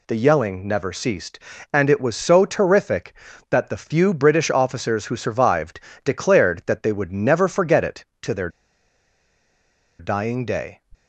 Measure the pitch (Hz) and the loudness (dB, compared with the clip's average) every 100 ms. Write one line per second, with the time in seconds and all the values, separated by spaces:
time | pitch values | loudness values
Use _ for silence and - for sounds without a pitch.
0 | - 113 127 151 107 92 101 104 92 - | -6 0 4 4 0 -6 -4 -4 -4 -6
1 | 135 90 - - - - - 147 139 147 | -6 -6 -10 -20 -20 -20 -4 0 2 2
2 | 127 - - 175 202 - 185 196 - 92 | 0 -4 4 4 4 0 2 2 2 -6
3 | - _ - - _ 131 - 110 - 156 | -6 _ -20 -20 _ -2 -2 -12 -4 0
4 | 190 160 143 156 143 131 127 123 - 110 | 0 4 4 4 0 0 0 -2 -4 -4
5 | - 117 127 110 120 87 80 - - - | -4 -6 -4 2 2 2 -4 -14 -20 -6
6 | - - - 190 98 82 - 104 110 101 | -6 -4 2 4 4 0 -4 -2 -2 -4
7 | 90 98 110 165 185 - 165 151 87 - | -6 -2 0 2 0 -2 0 0 0 -10
8 | _ _ - 98 87 _ _ _ _ _ | _ _ -8 -6 -6 _ _ _ _ _
9 | _ _ _ _ _ _ _ _ _ _ | _ _ _ _ _ _ _ _ _ _
10 | 85 101 113 123 113 90 69 98 _ - | -6 -4 -4 -6 -4 -6 -6 -16 _ -20